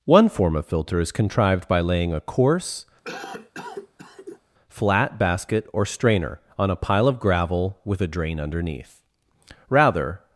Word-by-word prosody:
One 200 +9 +8
form 90 - 0
of 75 - -3
filter 85 +1 -3
is 85 0 -2
contrived 95 -2 +1
by 90 -2 +2
laying 85 0 -1
a 75 -2 -4
coarse, 150 +8 0 1.8
flat - - 0
basket 95 +5 -1
or 100 - -1
strainer 105 -6 0 0.2
on 100 -1 +1
a 90 - -1
pile 105 +7 +2
of 130 -3 0
gravel 90 -1 -1
with 100 -1 -4
a - - +1
drain 80 -1 -5
underneath. 75 -2 -7 0.7
Rather - - +3
90 Hz, 140 wpm, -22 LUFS, 85-105 Hz, 1.8 s, One